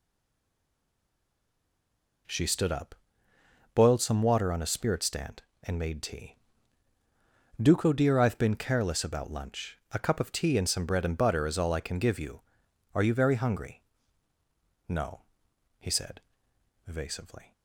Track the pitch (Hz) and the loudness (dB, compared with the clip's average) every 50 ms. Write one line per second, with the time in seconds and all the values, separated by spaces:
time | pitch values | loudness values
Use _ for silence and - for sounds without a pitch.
0 | _ _ _ _ _ _ _ _ _ _ _ _ _ _ _ _ _ _ _ _ | _ _ _ _ _ _ _ _ _ _ _ _ _ _ _ _ _ _ _ _
1 | _ _ _ _ _ _ _ _ _ _ _ _ _ _ _ _ _ _ _ _ | _ _ _ _ _ _ _ _ _ _ _ _ _ _ _ _ _ _ _ _
2 | _ _ _ _ _ - - - 85 82 - - 101 87 82 - - _ - _ | _ _ _ _ _ -8 -4 -4 -2 -2 0 0 0 -2 -2 -4 -8 _ -20 _
3 | _ _ _ _ _ _ _ _ _ _ _ _ _ _ _ - 113 117 123 117 | _ _ _ _ _ _ _ _ _ _ _ _ _ _ _ 6 6 6 6 2
4 | - - 113 107 110 113 117 110 98 92 85 85 82 - - - - 117 90 80 | 0 0 0 2 4 2 2 2 2 0 -2 -2 -4 -4 -6 -4 -2 -2 -2 -2
5 | - - - 73 71 - - - _ _ _ _ - - 87 85 82 80 78 73 | -2 -4 -4 -6 -10 -10 -14 -16 _ _ _ _ -8 -6 -4 -4 -4 -4 -6 -6
6 | - - - - - - _ _ _ _ _ _ _ _ _ _ _ _ _ _ | -10 -12 -12 -14 -16 -18 _ _ _ _ _ _ _ _ _ _ _ _ _ _
7 | _ _ _ _ _ _ _ _ _ _ - - 113 135 175 - - 165 147 135 | _ _ _ _ _ _ _ _ _ _ -8 4 6 6 6 6 4 2 4 4
8 | 147 143 135 131 123 117 - _ 120 107 107 - - - 131 123 107 90 80 - | 4 4 6 6 4 4 4 _ 2 2 2 0 -2 -2 -2 0 0 0 -2 -4
9 | - 80 76 73 65 - 76 71 71 67 - - - - - _ _ _ - 107 | -4 -4 -6 -8 -8 -8 -10 -10 -10 -10 -12 -14 -14 -14 -18 _ _ _ -8 -4
10 | - - 156 - - - - - - 165 139 107 90 - - 95 87 85 95 92 | -2 -2 0 0 -2 -6 -4 -2 0 0 2 2 0 0 -2 -2 -2 0 0 0
11 | 85 85 82 - 123 117 - 78 76 78 78 90 87 85 82 80 - - 90 87 | 0 0 0 2 2 2 2 2 -2 -2 -2 -2 0 0 -2 -2 -4 -4 -4 0
12 | 117 123 98 - 76 - - - _ _ _ _ _ _ _ _ _ _ _ 101 | 0 0 0 -2 -8 -12 -12 -16 _ _ _ _ _ _ _ _ _ _ _ 0
13 | 101 113 117 127 131 135 135 113 131 123 101 80 71 - - _ _ _ _ _ | 2 2 2 2 2 2 2 2 0 -2 -2 -2 -6 -12 -16 _ _ _ _ _
14 | _ _ _ _ _ _ _ _ _ _ _ _ _ _ _ _ _ - 90 80 | _ _ _ _ _ _ _ _ _ _ _ _ _ _ _ _ _ -4 -4 -4
15 | 71 - - - _ _ _ _ _ _ _ _ _ _ _ _ - - - - | -4 -6 -10 -18 _ _ _ _ _ _ _ _ _ _ _ _ -6 -4 -4 -4
16 | - - - - _ _ _ _ _ _ _ _ _ _ _ _ _ - 80 80 | -4 -6 -16 -20 _ _ _ _ _ _ _ _ _ _ _ _ _ -10 -8 -8
17 | 73 - - - - - - - - _ _ _ | -8 -8 -10 -12 -14 -18 -20 -20 -20 _ _ _